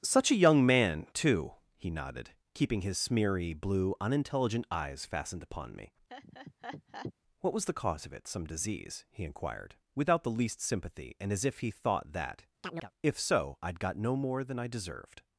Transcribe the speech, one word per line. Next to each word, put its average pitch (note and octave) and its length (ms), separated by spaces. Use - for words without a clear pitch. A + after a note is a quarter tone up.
"Such - 280
a A3 100
young D#3 240
man, A#2 480
too!" G2+ 400
he F#2 160
nodded, C2+ 400
keeping A#2 260
his F#2 160
smeary G2 560
blue, F#2+ 480
unintelligent B2 720
eyes C#2+ 340
fastened D#2 380
upon A#1+ 320
me. G1+ 180
"What E3+ 140
was G#3+ 120
the - 140
cause E2 260
of C2+ 80
it - 140
some F2 180
disease?" D#2+ 640
he G2 140
inquired, A1+ 540
without D#3+ 260
the B2 80
least A2+ 320
sympathy E2+ 580
and G2+ 120
as G2+ 120
if C3+ 180
he A2+ 100
thought G2 400
that, D#2+ 340
if D3+ 140
so, D2 460
I'd E2+ 160
got F#2 180
no A#2+ 200
more C3+ 260
than B2+ 160
I A#2+ 80
deserved. G#2+ 540